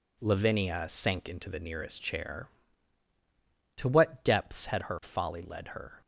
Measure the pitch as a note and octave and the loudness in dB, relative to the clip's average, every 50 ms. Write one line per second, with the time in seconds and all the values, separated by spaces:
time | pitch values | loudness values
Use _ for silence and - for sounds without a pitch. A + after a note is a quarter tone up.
0 | _ _ _ _ A2 G#2+ G2+ G2 G#2 A2 A2 G#2 F#2+ F2+ E2+ F2 E2 D#2+ - - | _ _ _ _ 2 2 2 4 4 4 4 4 2 0 -2 -4 -4 0 2 4
1 | - - F#2+ F2 - - E2+ E2+ - G2 F2+ E2+ E2+ E2 D#2+ D#2+ D2+ - - - | 4 4 2 0 -6 -8 -10 -10 -8 -8 -8 -8 -8 -6 -6 -8 -8 -8 -10 -8
2 | - - - D#2 D2+ D2 D2 - - - _ _ _ _ _ _ _ _ _ _ | -6 -6 -6 -4 -6 -6 -10 -10 -12 -14 _ _ _ _ _ _ _ _ _ _
3 | _ _ _ _ _ _ _ _ _ _ _ _ _ _ _ - - B2 B2+ D#3 | _ _ _ _ _ _ _ _ _ _ _ _ _ _ _ -2 -2 6 6 6
4 | D#3+ - - - _ - A2 G2+ - - - - - - - F#2+ - - F#2 E2 | 6 6 2 -2 _ 4 4 4 2 -2 -2 -2 0 0 -2 -4 -4 -4 -8 -8
5 | - - - F#2+ F2 E2+ E2 E2+ F2 E2+ E2 E2 - - - - - - - - | -8 -6 -4 -4 -4 -2 -6 -8 -10 -10 -12 -12 -12 -12 -12 -12 -12 -14 -16 -20
6 | _ | _